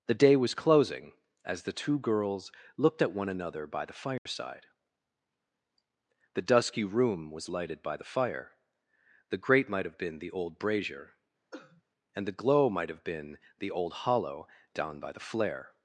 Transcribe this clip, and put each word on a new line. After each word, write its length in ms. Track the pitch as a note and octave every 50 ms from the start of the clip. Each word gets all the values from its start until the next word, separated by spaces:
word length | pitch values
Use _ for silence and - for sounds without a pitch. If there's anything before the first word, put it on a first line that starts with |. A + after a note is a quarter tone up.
| _
The 60 | - A#2
day 200 | G#2 C#3+ C#3 C#3+
was 200 | C3+ B2+ A#2 -
closing 580 | - - D#3 D#3+ D3+ B2+ F2 D2 C2 C#2+ C#2+ - _ _ _ _ _ _
as 180 | - F#2 F2 -
the 100 | G2+ -
two 260 | - - - D3 C#3+
girls 520 | B2 A#2 A2 G#2 G#2 G2+ G2 F#2+ - - - - - - _
looked 260 | - C3 D#3+ - -
at 120 | D#3+ G2 F2
one 160 | G2+ G2+ G2
another 380 | F#2+ F2+ F2 E2 D#2 D#2 D2+
by 180 | D2 - D2 D2
the 160 | - - -
fireside. 640 | - C3+ C3 B2 _ - - - - B1+ - - - _ _ _ _ _ _ _ _ _ _ _ _ _ _ _ _ _ _ _ _ _ _ _ _ _ _ _ _ _ _ _ _ _ _
The 80 | G2
dusky 420 | F#2 F2+ B2 A#2+ A2+ - - A#2+ G#2+
room 460 | F#2+ G2 A#2 B2+ A#2+ G2+ E2+ D#2 D2+
was 200 | D#2 D#2+ - -
lighted 340 | F2 F2+ F2 D#2+ D#2+ - -
by 140 | D#2+ D2+
the 120 | - -
fire. 460 | - - C3 B2+ A2+ D#2+ C2 B1+ - _ _ _ _ _ _ _ _ _ _ _ _ _ _ _ _
The 80 | G#2
grate 320 | F#2+ - - C3 C3+ B2+ G#2+
might 160 | G2+ F#2+ F#2
have 120 | E2+ D#2+
been 220 | - F#2 E2+ D#2 D2+
the 120 | E2+ F2
old 260 | - F#2+ F2+ E2+ D#2+
brazier, 580 | _ - G#2 G#2+ G#2 F2+ - D2 C#2 C#2 - _ _ _ _ _ _ _ _ - - - _ _ _ _ _ _ _ _ _ _
and 120 | G2+ G2+
the 120 | G2+ F#2 -
glow 320 | G#2+ B2 C#3+ D3 C#3 B2
might 180 | G2 F2 E2+ D#2+
have 160 | D#2+ - _
been 340 | F#2+ E2+ D#2 D2+ D2 D2+ - _ - _ _
the 120 | G2 G2
old 220 | - F2 F2+ E2
hollow 560 | - - - B2 B2 A#2 F2+ C#2 C#2 D2+ E2 _ - - _ _
down 260 | _ - D2+ D#2 D2 D2
by 140 | C#2+ C#2+
the 80 | C#2+ -
flare. 520 | - - - A2+ G#2+ F#2 C#2 C2 C2 - _ _